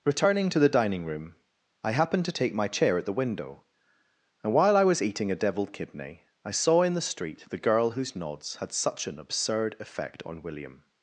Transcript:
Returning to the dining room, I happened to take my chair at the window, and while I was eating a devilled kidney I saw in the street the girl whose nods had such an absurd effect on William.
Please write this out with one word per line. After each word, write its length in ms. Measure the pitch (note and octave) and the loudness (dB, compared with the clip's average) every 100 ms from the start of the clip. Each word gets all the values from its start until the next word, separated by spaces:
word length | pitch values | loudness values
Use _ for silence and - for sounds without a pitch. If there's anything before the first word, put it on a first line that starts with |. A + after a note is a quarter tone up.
Returning 460 | C#3+ C#3+ G3 G3+ F#3+ | 0 4 4 4 2
to 80 | D#3+ | 4
the 100 | C#3+ | 6
dining 380 | B2+ G#2+ F#2 | 6 2 -2
room, 300 | E2 D#2 D#2+ - _ _ _ _ | -4 -6 -8 -16 _ _ _ _
I 80 | A2 | -2
happened 340 | A#2+ E3 F#3 | 0 2 2
to 60 | F3 | -2
take 240 | - B2+ | -2 -2
my 160 | G2+ G#2 | 0 -2
chair 280 | - C#3+ F2+ | 2 2 2
at 80 | |
the 60 | F#2+ | 0
window, 540 | G2+ B2+ G2+ C2+ D2 _ _ _ _ _ _ _ _ | -2 -2 -4 -8 -14 _ _ _ _ _ _ _ _
and 120 | A2 | 2
while 240 | B2+ G3 G3+ | 4 6 6
I 80 | |
was 160 | F#3+ F3 | 4 2
eating 280 | G#2 - G2+ | 0 -2 -2
a 60 | |
devilled 380 | F#2 G#2 F#2+ G2+ | 0 0 0 -6
kidney 500 | - E2 D2 C#2 E2 _ _ | -6 -12 -10 -12 -14 _ _
I 60 | G#2 | -6
saw 320 | G2+ - E3 | 0 4 4
in 100 | F3+ | 4
the 80 | F3 | 0
street 440 | - - E2 D2+ - | -4 -6 -8 -8 -10
the 80 | F2+ | -2
girl 340 | A#2 A2 A#2 | 2 4 2
whose 240 | A2+ C3 | -2 -6
nods 400 | F#2 D#2+ D2 - | -6 -8 -8 -12
had 160 | - F#2+ | -10 -8
such 360 | - A2 - - | -2 -4 -4 -10
an 120 | D2+ | -10
absurd 560 | D2 - - A2 A2 - | -8 -6 -2 -2 -2 -6
effect 460 | - - C#2+ - | -12 -8 -8 -10
on 160 | - E2 | -12 -10
William. 440 | E2 D2+ C#2 C2 _ _ | -10 -10 -12 -16 _ _